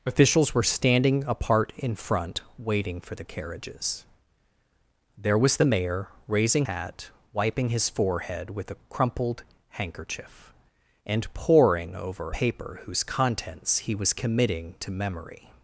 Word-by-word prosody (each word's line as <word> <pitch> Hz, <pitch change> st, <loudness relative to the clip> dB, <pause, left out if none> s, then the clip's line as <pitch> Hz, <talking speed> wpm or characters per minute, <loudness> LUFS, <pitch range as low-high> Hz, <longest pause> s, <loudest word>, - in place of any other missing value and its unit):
Officials 140 Hz, +3 st, +5 dB
were 120 Hz, -, +4 dB
standing 135 Hz, +3 st, +4 dB
apart 115 Hz, -2 st, +1 dB
in 125 Hz, -5 st, -3 dB
front, 90 Hz, -3 st, -3 dB, 0.2 s
waiting 105 Hz, -6 st, -2 dB
for -, -, -12 dB
the -, -, -10 dB
carriages. -, -, -6 dB, 1.1 s
There 105 Hz, 0 st, +2 dB
was 135 Hz, +4 st, +5 dB
the 160 Hz, -, +5 dB
mayor, 90 Hz, -6 st, 0 dB, 0.2 s
raising 115 Hz, +7 st, +3 dB
hat, 90 Hz, -8 st, -6 dB, 0.2 s
wiping 110 Hz, +5 st, 0 dB
his 115 Hz, -2 st, +1 dB
forehead 90 Hz, -3 st, -3 dB
with -, -, -8 dB
a -, -, -11 dB
crumpled 120 Hz, -1 st, -2 dB, 0.3 s
handkerchief, -, -, -9 dB, 0.5 s
and 105 Hz, -3 st, -2 dB
poring 90 Hz, -, +5 dB
over 95 Hz, 0 st, -8 dB
paper 120 Hz, -2 st, -4 dB
whose -, -, -1 dB
contents 125 Hz, -5 st, 0 dB
he 110 Hz, -, -4 dB
was 100 Hz, -2 st, +3 dB
committing 115 Hz, -8 st, -1 dB
to -, -, -6 dB
memory. 95 Hz, -4 st, -7 dB
110 Hz, 130 wpm, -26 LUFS, 95-125 Hz, 1.1 s, Officials